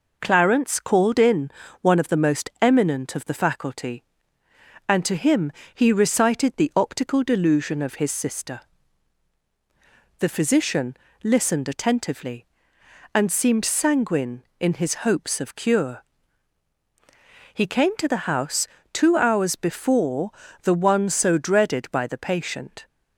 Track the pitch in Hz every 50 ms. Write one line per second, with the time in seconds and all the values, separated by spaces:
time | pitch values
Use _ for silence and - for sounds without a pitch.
0 | _ _ _ _ - - 196 180 175 185 226 285 262 - - - _ - 214 185
1 | 185 220 240 247 226 240 226 160 139 139 - - - - - _ - 185 180 175
2 | 165 - 170 156 151 151 147 - - - _ _ 226 240 262 254 208 165 143 131
3 | 131 - - 147 - - 147 - 185 165 143 _ - 139 127 - - 127 120 120
4 | _ _ _ _ _ _ _ _ _ _ _ _ - - - - _ - 196 185
5 | 175 - 196 160 - 302 311 220 160 147 - - - - _ - 247 226 220 196
6 | 208 196 - - 226 233 233 - - 254 - - 160 - _ 185 196 - - -
7 | 262 - - 269 254 262 247 196 170 165 151 147 143 - 156 147 147 131 - -
8 | 151 139 - - - 139 - - - - 131 - _ _ _ _ _ _ _ _
9 | _ _ _ _ _ _ _ _ _ _ _ _ _ _ _ _ _ _ _ _
10 | _ _ _ _ - 170 - - 156 - 262 302 - - - 156 120 123 135 _
11 | _ _ _ _ - 220 247 233 - - 175 147 135 - 147 - - 233 240 240
12 | - - 135 - - 127 120 117 _ _ _ _ _ _ _ _ _ - - -
13 | - - _ 214 208 208 - - - 247 233 220 214 - - - - 302 294 269
14 | 233 - 180 143 127 120 123 123 _ _ _ _ 180 175 170 - 175 156 - -
15 | - 233 202 - _ - - - 135 - - - - 233 233 214 151 127 123 -
16 | _ _ _ _ _ _ _ _ _ _ _ _ _ _ _ _ _ _ _ _
17 | _ _ _ _ _ _ - - - - _ - 208 180 - 233 285 370 427 -
18 | - 285 - 175 - - 151 127 135 151 - - - - _ _ _ _ - -
19 | 302 330 349 330 240 233 226 208 190 180 - _ - 175 - - - 262 262 247
20 | 175 139 127 135 170 208 _ - - - - _ _ 190 175 175 180 196 196 196
21 | 202 196 - - - 190 170 156 143 170 190 208 214 - 151 127 - - - 131
22 | 123 123 139 - - - 185 175 - - - 139 127 - _ - - _ _ _
23 | _ _ _